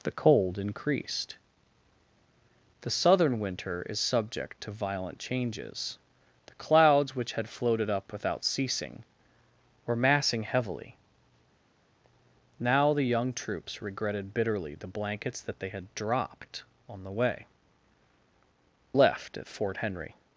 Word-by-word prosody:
The - - -2
cold 90 -1 +5
increased. 100 +1 -3 1.5
The - - -6
Southern 170 -8 +5
winter 90 -3 -5
is 105 - -3
subject 120 -1 -1
to 110 - -8
violent 100 -3 -5
changes. 125 -4 -4 0.5
The - - -17
clouds 145 -4 +7
which 120 -2 -3
had 110 -1 -3
floated 115 -2 0
up 100 -1 -3
without 105 - -4
ceasing 135 -2 -1 0.8
were 120 - 0
massing 130 -1 +4
heavily. 115 -2 -3 1.6
Now 140 +5 +4
the 145 -1 +1
young 120 0 +1
troops 120 - -7
regretted 105 -1 -5
bitterly 105 -11 -1
the - - -11
blankets 105 +2 -5
that - - -9
they 95 - -6
had 95 +1 -11
dropped 115 +5 -4 0.3
on 95 -2 -13
the 95 - -11
way 120 +4 -1 1.5
left - - +4
at - - -12
Fort 95 -2 -4
Henry. 95 -8 -6
110 Hz, 120 wpm, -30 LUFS, 100-125 Hz, 1.6 s, clouds